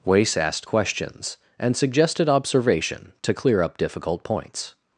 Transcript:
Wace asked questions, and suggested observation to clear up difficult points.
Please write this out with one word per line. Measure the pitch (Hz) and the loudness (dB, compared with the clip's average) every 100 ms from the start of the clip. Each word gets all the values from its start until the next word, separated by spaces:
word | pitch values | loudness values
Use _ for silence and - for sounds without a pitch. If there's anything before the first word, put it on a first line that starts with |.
Wace | 92 98 110 | 4 4 4
asked | - 78 - | 0 -2 -4
questions, | - 110 98 - 78 - - - _ _ | -2 -2 -2 -4 -8 -8 -14 -14 _ _
and | 120 | -2
suggested | 123 135 127 160 - 156 | 0 0 4 2 2 2
observation | 139 - 135 120 82 - - - _ | 2 2 2 2 2 -2 -8 -16 _
to | - | -4
clear | 107 139 101 | 0 2 2
up | 82 - | 0 -2
difficult | 78 - 82 85 | -6 -4 -6 -6
points. | - 104 - - - _ _ | -4 -4 -4 -14 -14 _ _